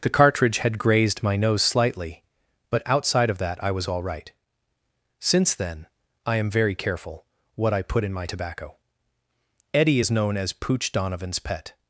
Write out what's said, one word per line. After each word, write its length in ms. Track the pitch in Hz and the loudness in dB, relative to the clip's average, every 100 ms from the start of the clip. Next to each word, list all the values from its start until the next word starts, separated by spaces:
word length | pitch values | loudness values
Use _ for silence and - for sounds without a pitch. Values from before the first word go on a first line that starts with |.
The 80 | 131 | 0
cartridge 500 | - 143 - 123 113 | 6 6 6 0 2
had 200 | 120 110 | -2 0
grazed 420 | 117 110 110 - | 4 4 4 0
my 140 | 104 | 0
nose 260 | 101 110 107 | 2 2 2
slightly, 600 | - 123 120 - 82 80 _ _ _ _ _ | 0 2 0 -2 -10 -12 _ _ _ _ _
but 120 | 117 | -4
outside 440 | - 139 - 127 120 | 0 0 2 2 0
of 80 | 92 | 0
that 260 | 90 87 | -4 -4
I 80 | 95 | -4
was 160 | 95 90 | -4 -4
all 140 | 90 | -4
right. 300 | 90 78 - _ _ _ _ _ _ _ _ _ | -6 -8 -12 _ _ _ _ _ _ _ _ _
Since 340 | - 180 190 | 0 2 2
then 320 | - 90 80 82 _ _ _ | -2 -6 -8 -16 _ _ _
I 120 | - 113 | -4 -2
am 120 | 107 | 0
very 240 | 110 110 | 2 0
careful 520 | 95 107 90 - 80 _ _ _ | 0 -4 -4 -8 -16 _ _ _
what 180 | - 110 | -2 0
I 100 | 101 | 0
put 200 | 92 120 | -2 -2
in 80 | 104 | -2
my 140 | 92 | -6
tobacco." 540 | 87 87 87 85 76 - _ _ _ _ _ _ _ _ _ | -8 -8 -8 -8 -14 -16 _ _ _ _ _ _ _ _ _
Eddie 260 | 147 160 131 | 2 4 4
is 140 | 113 | 2
known 240 | 113 104 101 | 2 2 0
as 160 | 95 | -4
"Pooch 400 | - - 127 - | -6 -4 -2 -2
Donovan's 480 | 104 95 90 92 90 | -2 -2 -4 -6 -8
pet." 340 | - 85 - _ | -6 -8 -8 _